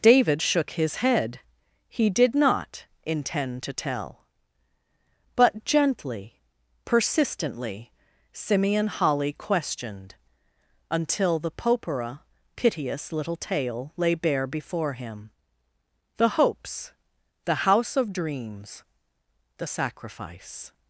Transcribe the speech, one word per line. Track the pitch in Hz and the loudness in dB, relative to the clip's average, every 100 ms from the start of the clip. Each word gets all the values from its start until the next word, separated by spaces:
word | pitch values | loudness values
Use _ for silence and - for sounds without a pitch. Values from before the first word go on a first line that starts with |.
David | 220 269 180 151 | 8 8 6 2
shook | - 180 151 | 0 0 -2
his | - 160 - | -2 -2 2
head. | 254 226 117 - _ _ _ _ _ | 2 2 0 -8 _ _ _ _ _
He | - 214 | 0 2
did | 190 247 | 6 4
not | 277 285 107 78 - - _ | 6 4 2 -4 -16 -20 _
intend | - 156 139 156 131 123 | -4 -4 -2 -4 -4 -6
to | - | -8
tell. | - 151 120 82 - _ _ _ _ _ _ _ _ _ _ _ | -8 -6 -4 -6 -12 _ _ _ _ _ _ _ _ _ _ _
But | - 247 220 | 4 4 4
gently, | - 294 285 254 139 110 101 _ _ _ _ _ | 0 2 4 0 -4 -6 -8 _ _ _ _ _
persistently, | - 233 - - 294 - 151 117 120 101 120 _ _ _ _ | 0 0 2 0 0 -2 -6 -4 -6 -8 -14 _ _ _ _
Simeon | - - 196 196 208 214 | -18 0 2 2 0 -2
Holly | - 170 147 143 | 0 2 2 -2
questioned | - - 190 - - 117 98 95 - _ _ _ _ _ _ _ | -6 -2 -2 0 -8 -8 -10 -16 -20 _ _ _ _ _ _ _
until | 165 160 - 185 165 | -4 -2 0 0 0
the | 160 | -2
popera | - 233 240 - 135 117 135 _ _ _ | -2 0 0 0 -4 -6 -10 _ _ _
piteous | - 233 175 131 139 - | 0 0 0 -6 -6 -4
little | 156 156 170 | -4 -4 -6
tale | - 175 127 117 139 - | -2 -2 -2 -4 -8 -2
lay | 170 | 0
bare | 170 165 139 135 | 2 0 0 -2
before | 156 - 170 156 | -6 -6 -4 -4
him: | 120 120 107 107 _ _ _ _ _ _ _ _ - | -4 -8 -10 -14 _ _ _ _ _ _ _ _ 0
the | 226 - | 0 4
hopes, | 226 - - - - _ _ _ _ _ | 2 2 -12 -14 -14 _ _ _ _ _
the | - 151 190 | -4 0 4
house | 208 240 277 | 4 4 -2
of | 226 | 0
dreams, | 185 160 139 110 101 101 - _ _ _ _ _ _ _ _ | -2 -4 -4 -6 -10 -14 -18 _ _ _ _ _ _ _ _
the | |
sacrifice. | 165 - 131 - 113 - 90 87 - - - _ | -8 -4 -4 -6 -16 -12 -14 -14 -18 -18 -18 _